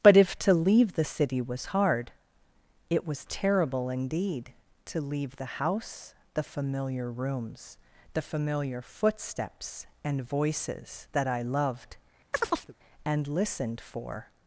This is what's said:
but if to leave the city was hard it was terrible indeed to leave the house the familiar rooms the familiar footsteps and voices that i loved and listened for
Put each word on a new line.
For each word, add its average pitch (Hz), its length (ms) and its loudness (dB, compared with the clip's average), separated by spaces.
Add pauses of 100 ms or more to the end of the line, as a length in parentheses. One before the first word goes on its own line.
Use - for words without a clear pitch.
but 196 140 12
if 196 220 6
to 196 140 4
leave 190 400 6
the 160 100 0
city 135 380 0
was 123 240 -6
hard 156 460 0 (800)
it 165 160 2
was 151 200 -6
terrible 139 640 0
indeed 131 600 -2 (340)
to - 140 -6
leave 143 360 -4
the - 240 -10
house - 560 -4 (200)
the 151 100 -2
familiar 135 680 -4
rooms 123 680 -6 (360)
the 156 80 -2
familiar 147 580 -4
footsteps - 1040 -4 (180)
and 143 180 -2
voices - 920 -4
that 139 160 0
i 123 140 -2
loved 127 560 -2 (1080)
and 147 220 0
listened 143 520 -2
for 117 500 -10 (160)